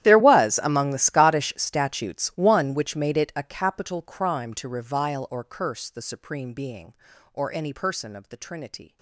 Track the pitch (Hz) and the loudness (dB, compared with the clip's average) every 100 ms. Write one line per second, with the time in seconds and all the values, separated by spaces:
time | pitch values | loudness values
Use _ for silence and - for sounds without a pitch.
0 | 220 220 254 226 110 - 147 143 143 135 | 8 8 10 8 4 0 0 0 0 0
1 | - 160 151 156 - - - 151 139 - | 2 6 6 4 -4 -6 -4 -2 -2 -4
2 | 101 - - - 190 208 139 139 147 156 | -8 -8 -10 2 4 4 2 -2 -4 -4
3 | 147 151 151 - 139 - 190 - 190 175 | -2 0 -2 -6 -10 -4 -4 -4 -10 -10
4 | - - 185 147 117 110 131 123 117 139 | -12 -6 -4 -2 -6 -10 -10 -10 -6 -4
5 | 147 139 131 123 120 - 175 113 - - | -2 -4 -6 -10 -12 -8 -8 -6 -14 -14
6 | - 117 - 147 127 120 135 107 85 _ | -14 -14 -12 -10 -10 -10 -10 -12 -18 _
7 | _ _ _ - 143 160 151 135 190 180 | _ _ _ -8 -6 -6 -8 -6 -6 -6
8 | 107 101 _ - - 170 123 - 80 _ | -12 -14 _ -18 -14 -14 -14 -16 -20 _